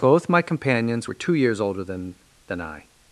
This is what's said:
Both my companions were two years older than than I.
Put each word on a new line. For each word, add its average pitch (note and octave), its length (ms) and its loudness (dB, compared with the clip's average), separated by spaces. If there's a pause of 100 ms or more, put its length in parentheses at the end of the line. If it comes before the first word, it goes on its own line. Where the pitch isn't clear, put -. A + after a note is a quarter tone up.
Both C#3+ 260 6
my F3 140 4
companions A#2 720 -2
were - 60 -8
two - 200 -2
years A#2+ 260 2
older G2 220 -2
than F#2 320 -10 (320)
than F2 160 -8
I. D#2 220 -12 (280)